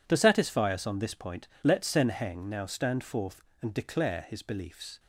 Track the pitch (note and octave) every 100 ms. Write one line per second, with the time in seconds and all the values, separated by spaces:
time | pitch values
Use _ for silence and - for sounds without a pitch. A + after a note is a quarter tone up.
0 | - E3 A3 G#3 - - G#2 F#2+ A2 G2
1 | G#2+ - - F2 - - C#3 F#3+ - D#3+
2 | A#2+ G#2+ A2 F2 G2 G#2 F#2+ - C3 B2+
3 | - A#2+ F#2+ - - _ A#2 G#2 - -
4 | D3 E2+ - G#2+ - G#2 F2 - - -